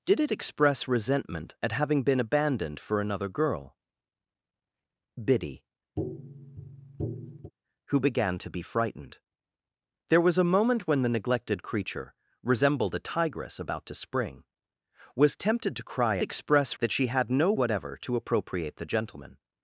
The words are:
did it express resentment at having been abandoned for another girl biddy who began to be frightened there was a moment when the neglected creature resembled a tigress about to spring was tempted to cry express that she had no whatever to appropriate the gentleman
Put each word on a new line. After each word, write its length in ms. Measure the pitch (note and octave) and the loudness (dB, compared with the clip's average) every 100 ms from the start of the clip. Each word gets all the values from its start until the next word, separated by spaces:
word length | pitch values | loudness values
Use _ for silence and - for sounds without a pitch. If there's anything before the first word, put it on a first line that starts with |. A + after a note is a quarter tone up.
did 160 | - A3+ | 2 2
it 120 | D4+ | 2
express 560 | A#3 - - D3 C3+ - | -2 -6 2 2 2 0
resentment 640 | A#2+ G#2+ C#3 - E2 D#2 - | 0 2 0 -2 -8 -8 -6
at 120 | A#2 | -4
having 280 | A2+ C#3+ D3 | -2 0 2
been 180 | B2+ C3 | 2 2
abandoned 600 | A2+ D3 D3+ A#2+ D#2+ D2+ | 2 2 2 0 -2 -6
for 220 | - G#2 | -2 0
another 280 | G#2 G2 G2 | 0 -2 -4
girl 480 | A#2 D3+ E2 C2+ _ _ _ _ _ _ _ _ _ _ _ _ _ _ - | -2 -2 -2 -8 _ _ _ _ _ _ _ _ _ _ _ _ _ _ -6
biddy 400 | G#2+ A#2+ D2+ C2 _ _ _ - D2+ - - - - - - - - - A#2 - - - - _ _ _ _ | 0 2 0 -10 _ _ _ -6 -6 -8 -14 -18 -18 -18 -18 -20 -20 -6 -6 -6 -12 -16 -18 _ _ _ _
who 140 | C#3+ | 0
began 380 | C#3 B2 G2+ F2+ | 2 2 0 -2
to 100 | F2+ | -4
be 120 | F2 | -8
frightened 560 | F2 A2+ A2+ - C2+ - _ _ _ _ _ _ _ _ _ | -2 -2 -2 -4 -16 -18 _ _ _ _ _ _ _ _ _
there 120 | E3 | 6
was 160 | F3 E3+ | 6 4
a 160 | F3 | 4
moment 340 | F#3 A#3 A#3+ E3+ | 4 4 2 2
when 160 | C#3+ | 2
the 120 | B2 A#2 | 2 0
neglected 480 | A2 B2 - G2 | 0 -2 0 -4
creature 500 | - A2 F#2+ D#2 C2 _ _ _ | -2 -4 -4 -8 -10 _ _ _
resembled 500 | A#2 A#2 C#3+ C#3+ G2+ | 0 2 4 2 0
a 60 | E2+ | -2
tigress 600 | - E3+ E3 D#2+ B1 - | -4 -2 -2 -4 -8 -8
about 260 | E2+ D#2 - | -6 -6 -8
to 80 | |
spring 500 | - - B2+ G2+ C2+ _ _ _ _ _ _ - - | -12 -4 -4 -4 -8 _ _ _ _ _ _ -12 4
was 200 | D3 - | 4 4
tempted 400 | G3+ A#3 G3 B2+ | -2 0 -2 -6
to 160 | - | -8
cry 280 | - A#2 G2 | -2 0 0
express 560 | - - - D3 C3+ - | -2 -6 2 4 4 -2
that 140 | A#2 | -2
she 140 | - B2 | 0 0
had 220 | C3 A2+ | 0 0
no 240 | C3 E3+ G#3 | 2 2 2
whatever 400 | A#2+ G2+ C#2+ C#2 | 0 0 -2 -10
to 200 | - A#2+ | -4 -4
appropriate 600 | - A2+ - F#2 D#2 - | 2 0 0 -4 -4 -6
the 80 | |
gentleman 520 | D#2+ A2 A2 D2+ C2+ C#2+ _ _ | -2 -2 -2 -10 -16 -18 _ _